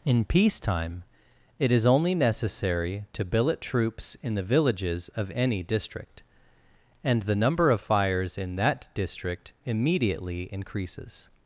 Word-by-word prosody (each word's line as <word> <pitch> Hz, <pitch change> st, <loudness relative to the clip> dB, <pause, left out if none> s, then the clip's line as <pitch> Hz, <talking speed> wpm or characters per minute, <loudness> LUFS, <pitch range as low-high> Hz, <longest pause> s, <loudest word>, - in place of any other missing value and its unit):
In 120 Hz, -6 st, +3 dB
peacetime 90 Hz, -, +2 dB, 0.6 s
it 130 Hz, -, +2 dB
is 120 Hz, -2 st, +4 dB
only 150 Hz, +9 st, +5 dB
necessary 100 Hz, -, 0 dB
to -, -, -3 dB
billet 115 Hz, -, +1 dB
troops 115 Hz, -3 st, -1 dB
in 115 Hz, -, -3 dB
the 100 Hz, -, -1 dB
villages 95 Hz, -, +1 dB
of 105 Hz, -4 st, -4 dB
any 125 Hz, -5 st, +1 dB
district 105 Hz, +3 st, -5 dB, 0.8 s
and 120 Hz, -2 st, +2 dB
the 105 Hz, +1 st, 0 dB
number 145 Hz, +10 st, +4 dB
of 115 Hz, -6 st, +3 dB
fires 95 Hz, -3 st, +1 dB
in 90 Hz, -2 st, -6 dB
that 100 Hz, -, 0 dB
district 90 Hz, 0 st, -6 dB
immediately 110 Hz, -, -1 dB
increases. 95 Hz, -2 st, -7 dB
105 Hz, 130 wpm, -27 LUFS, 95-125 Hz, 0.8 s, only